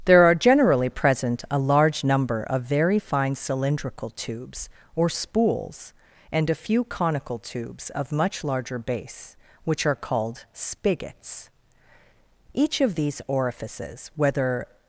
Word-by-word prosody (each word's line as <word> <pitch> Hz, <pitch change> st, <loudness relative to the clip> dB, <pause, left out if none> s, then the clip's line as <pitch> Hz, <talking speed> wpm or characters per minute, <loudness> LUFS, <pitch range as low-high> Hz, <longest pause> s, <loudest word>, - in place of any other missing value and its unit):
There 180 Hz, -2 st, +10 dB
are 170 Hz, 0 st, +8 dB
generally 245 Hz, -, +6 dB
present 125 Hz, -3 st, +1 dB
a 140 Hz, -, +1 dB
large 150 Hz, +3 st, +4 dB
number 135 Hz, -5 st, +1 dB
of 130 Hz, -1 st, -1 dB
very 155 Hz, +10 st, +2 dB
fine 140 Hz, -9 st, -1 dB
cylindrical 135 Hz, -3 st, -3 dB
tubes 115 Hz, +2 st, -9 dB, 0.3 s
or 165 Hz, +1 st, +3 dB
"spools" 220 Hz, +6 st, -2 dB, 0.4 s
and 160 Hz, 0 st, +1 dB
a 160 Hz, -, +2 dB
few 220 Hz, +10 st, 0 dB
conical 155 Hz, -, -3 dB
tubes 115 Hz, +2 st, -9 dB
of 140 Hz, -3 st, -6 dB
much 160 Hz, +6 st, -1 dB
larger 130 Hz, -4 st, -3 dB
base, 120 Hz, -2 st, -8 dB, 0.3 s
which 160 Hz, -1 st, 0 dB
are 145 Hz, -2 st, +3 dB
called 115 Hz, +1 st, -4 dB
spigots. -, -, -5 dB, 1.0 s
Each 300 Hz, +2 st, +1 dB
of 260 Hz, -9 st, +3 dB
these 150 Hz, -3 st, -3 dB
orifices, 125 Hz, -3 st, -5 dB
whether 135 Hz, -4 st, 0 dB
140 Hz, 130 wpm, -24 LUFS, 125-160 Hz, 1.0 s, There